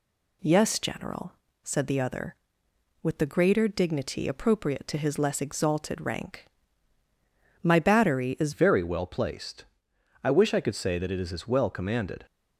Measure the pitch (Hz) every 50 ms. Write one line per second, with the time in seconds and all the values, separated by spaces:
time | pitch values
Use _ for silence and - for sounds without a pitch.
0 | _ _ _ _ _ _ _ _ - 147 165 196 220 - - - - - - -
1 | - - - - - 180 _ _ _ _ _ _ _ - - 151 135 135 139 135
2 | 127 123 - - - 170 - _ _ _ _ _ _ _ _ _ _ _ _ _
3 | - 165 - - 160 143 - 180 175 185 202 220 220 220 - - 185 160 165 143
4 | 131 - - - - - 135 - - 226 220 214 - 151 135 - - - - 147
5 | 151 151 147 - 143 143 139 - 143 147 - - 165 151 151 151 - - - -
6 | 156 123 113 - - - - - - _ _ _ _ _ _ _ _ _ _ _
7 | _ _ _ _ _ _ _ _ _ _ _ _ - 170 170 170 151 196 208 226
8 | 226 165 139 131 127 127 - _ 156 147 147 - 160 196 170 101 85 85 85 87
9 | 90 - - - 113 82 - - - - - - - _ _ _ _ _ _ _
10 | _ _ _ _ - 131 139 165 220 220 - 196 - 120 101 - - 98 87 87
11 | 92 90 95 90 92 85 90 82 - - 120 135 123 92 - - 90 95 113 123
12 | 107 85 - - - _ _ _ _ _ _